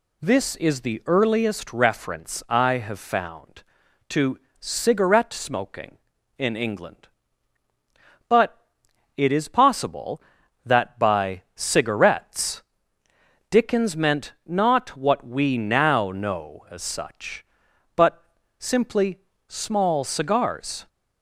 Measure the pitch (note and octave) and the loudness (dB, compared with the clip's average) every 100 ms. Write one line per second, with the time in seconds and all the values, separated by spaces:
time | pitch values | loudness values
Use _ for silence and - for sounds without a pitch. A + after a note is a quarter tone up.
0 | _ _ D#3+ C4 - - E3 C3+ B2 A2 | _ _ 2 2 2 -2 -2 -2 -4 -6
1 | - F3+ A3 A3 A3+ - - A#2+ A#2+ - | 0 2 4 2 0 -4 -10 2 2 2
2 | - D#2+ - - - A#2+ B2+ B2+ G#2 G2+ | -10 -10 -10 -12 -2 0 2 0 -6 -12
3 | - G2+ F2 E2 - - _ _ _ _ | -4 -4 -4 -14 -20 -20 _ _ _ _
4 | _ D#3 C3+ B2+ _ _ - - A#3 G#3+ | _ -2 0 -2 _ _ -10 -2 0 2
5 | F#3 G#3+ A#3 - - A2+ G2 - - _ | 4 2 0 -10 -8 -8 -8 -14 -16 _
6 | _ _ _ - C3 A2 A#2 G2 E2+ - | _ _ _ -6 -4 -2 -6 -6 -12 -18
7 | _ _ _ _ _ _ _ _ _ _ | _ _ _ _ _ _ _ _ _ _
8 | _ _ _ A#3 G#3 _ _ _ _ _ | _ _ _ 4 4 _ _ _ _ _
9 | _ - C#3 C#3+ D3+ - A#3+ A3+ G2 D2+ | _ 0 0 0 0 4 4 4 -8 -8
10 | D#2 C#3+ _ _ _ _ A#2 B2 - - | -10 -12 _ _ _ _ 2 2 2 0
11 | A2+ G#2 F#2+ F#2 _ - - E3+ A2+ G#2+ | 2 4 0 -6 _ -10 0 0 0 4
12 | G3 F2+ _ - - - _ _ _ _ | 4 2 _ -8 -8 -8 _ _ _ _
13 | _ _ _ _ _ G#3 A#3 A#3 A3+ D#3+ | _ _ _ _ _ 2 2 -2 -2 0
14 | D#3 D3 - _ - F3+ A3+ B3+ - C#3 | 0 0 -4 _ -6 0 2 0 -2 -4
15 | C#3 C#3 B2 C3 C#3+ B2+ G#2 B2 D#3 C3 | 0 0 -2 -2 0 0 0 2 2 2
16 | G2 F#2+ G#2 F2+ D#2 D2+ - F2 - - | 0 -4 -4 -6 -8 -18 -18 -12 -10 -8
17 | D#2 _ - - _ _ _ _ _ - | -10 _ -14 -14 _ _ _ _ _ 2
18 | E3+ - _ _ _ _ - B3 A#3+ G#3 | 2 2 _ _ _ _ -2 -2 0 0
19 | G3 F3+ _ _ _ - - G#3+ F#3 D#3 | -2 -4 _ _ _ -12 -4 0 2 0
20 | B2+ - D3+ A3 F3 D#2+ - - - _ | -2 -6 0 0 0 -6 -12 -14 -16 _
21 | _ _ | _ _